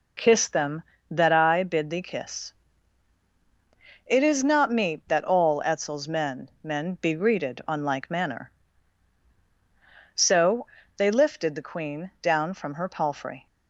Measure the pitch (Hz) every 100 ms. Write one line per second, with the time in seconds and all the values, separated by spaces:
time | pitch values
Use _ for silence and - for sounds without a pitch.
0 | _ - 240 220 - 165 143 156 - _
1 | _ 151 165 160 160 170 185 165 151 170
2 | - 131 - - - _ _ _ _ _
3 | _ _ _ _ _ _ _ _ - -
4 | - 254 302 285 269 302 262 233 185 156
5 | _ 156 - 185 160 147 - 160 - 147
6 | 143 160 147 131 - _ 156 147 165 180
7 | 170 160 214 208 139 120 - 151 143 135
8 | - 170 170 117 - _ _ _ _ _
9 | _ _ _ _ _ _ _ _ _ -
10 | _ - - 180 170 233 - - _ -
11 | 202 226 294 - 165 151 - 175 151 147
12 | 185 _ 170 156 160 196 147 147 185 -
13 | 151 135 127 131 _ _